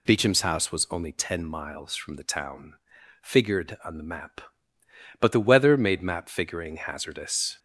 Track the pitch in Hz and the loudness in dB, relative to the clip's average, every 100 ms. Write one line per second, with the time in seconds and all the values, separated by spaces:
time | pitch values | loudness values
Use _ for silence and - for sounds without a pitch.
0 | - 110 110 92 90 82 - 82 - 90 | 6 4 6 2 0 0 -2 -2 -4 -4
1 | 80 - - 87 80 78 73 76 71 - | -6 -6 -4 -4 -4 -8 -8 -12 -10 -10
2 | - 71 71 - 69 69 73 - _ - | -10 -10 -6 -6 -6 -12 -18 -20 _ -20
3 | - _ - 135 107 98 76 - 82 80 | -20 _ 4 4 4 -2 -4 -10 -10 -10
4 | 78 82 71 - - _ _ _ _ - | -10 -10 -12 -16 -20 _ _ _ _ -20
5 | - - 113 117 104 131 143 143 104 92 | -20 0 2 4 6 8 8 6 4 2
6 | 92 87 - - 85 85 80 78 - 69 | 0 -4 -6 -6 -4 -6 -8 -8 -10 -8
7 | - - 73 - - - | -10 -10 -6 -4 -4 -4